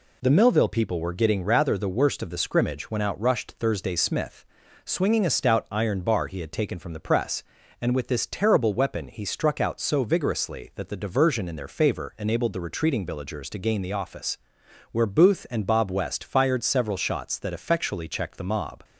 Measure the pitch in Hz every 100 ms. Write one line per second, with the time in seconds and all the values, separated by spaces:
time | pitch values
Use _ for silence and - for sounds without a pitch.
0 | _ _ 120 156 240 165 107 117 104 87
1 | 85 90 110 101 92 120 147 101 98 95
2 | 143 - 92 85 - 170 98 71 - 107
3 | 104 78 117 123 - _ 113 104 101 87
4 | - 147 78 - _ _ _ - - -
5 | 196 226 185 - 127 113 - 107 113 98
6 | 92 90 73 92 80 - 104 90 87 80
7 | - 151 62 - _ _ _ _ 120 127
8 | 120 120 - - 214 175 113 101 135 82
9 | 71 - 101 - 156 - 98 - - 147
10 | 110 170 139 82 - 69 62 - 98 98
11 | 98 107 160 120 90 80 69 - 151 82
12 | 69 - 107 117 120 92 85 - 160 123
13 | 82 78 71 76 69 98 104 107 92 101
14 | 90 - - - _ _ _ - - 113
15 | 113 98 185 196 - 113 95 110 101 92
16 | 76 - - 131 135 131 - 131 110 95
17 | - 80 - - 95 85 - 170 - 95
18 | 82 - 85 - 90 107 69 60 -